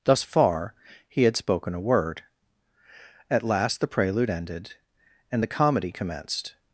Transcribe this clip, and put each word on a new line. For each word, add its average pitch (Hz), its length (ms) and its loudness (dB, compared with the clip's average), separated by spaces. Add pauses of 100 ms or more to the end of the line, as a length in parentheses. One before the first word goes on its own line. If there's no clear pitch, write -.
Thus 131 180 4
far 90 500 0 (340)
he - 160 0
had 113 140 4
spoken 90 360 -2
a 87 60 -6
word. 92 440 0 (1040)
At 117 140 2
last 110 360 0
the - 80 0
prelude 107 420 0
ended, 85 460 -8 (560)
and 113 120 0
the 110 60 0
comedy 127 440 0
commenced. - 640 -8 (180)